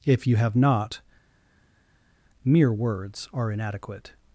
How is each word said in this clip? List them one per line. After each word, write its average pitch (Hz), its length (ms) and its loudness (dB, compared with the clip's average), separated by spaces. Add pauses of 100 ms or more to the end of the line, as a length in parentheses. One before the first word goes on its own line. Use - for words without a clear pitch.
If 135 200 2
you 123 120 4
have 113 180 0
not, 123 440 2 (1400)
mere 139 280 4
words 104 600 -6
are 113 200 -4
inadequate. 104 600 -10 (240)